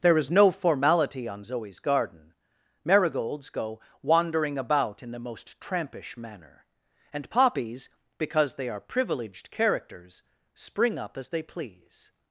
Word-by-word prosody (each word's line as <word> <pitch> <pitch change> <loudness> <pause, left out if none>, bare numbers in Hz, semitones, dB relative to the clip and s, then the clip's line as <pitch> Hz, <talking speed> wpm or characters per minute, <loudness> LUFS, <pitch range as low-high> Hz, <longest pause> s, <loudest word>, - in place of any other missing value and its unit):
There 170 -2 +7
is 155 -1 +4
no 200 +1 +9
formality 145 -6 +2
on 100 -1 -9
Zoe's 110 -4 -5
garden. 85 - -1 0.5
Marigolds 165 - +3
go 110 0 -6 0.2
wandering 160 -3 +2
about 135 -4 0
in 120 - -10
the 120 - -8
most 120 -1 -5
trampish 170 -9 -4
manner, 105 - -15 0.5
and 145 -1 -7
poppies, 130 - +2 0.3
because 155 -2 +1
they 130 -2 -4
are 105 -3 -5
privileged 120 - -3
characters, 90 0 -1 0.3
spring 230 +2 0
up - - -9
as 130 - -5
they 165 -2 -3
please. 115 - -10
140 Hz, 135 wpm, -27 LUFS, 115-165 Hz, 0.5 s, no